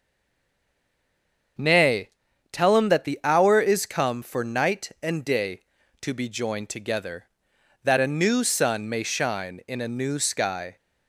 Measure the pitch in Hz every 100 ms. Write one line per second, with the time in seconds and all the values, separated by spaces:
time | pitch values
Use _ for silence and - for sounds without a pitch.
0 | _ _ _ _ _ _ _ _ _ _
1 | _ _ _ _ _ - 147 175 151 110
2 | 92 _ _ _ _ - 180 220 214 165
3 | - 143 143 160 190 214 196 202 - -
4 | 131 120 - 127 117 120 156 196 - -
5 | 156 165 135 123 98 90 _ _ _ _
6 | - 123 123 113 117 104 104 117 104 110
7 | 95 87 _ _ _ _ _ _ 135 131
8 | 135 151 190 247 240 - 131 110 107 113
9 | 110 - 135 101 92 90 - 127 117 123
10 | 135 143 - - 101 90 90 _ _ _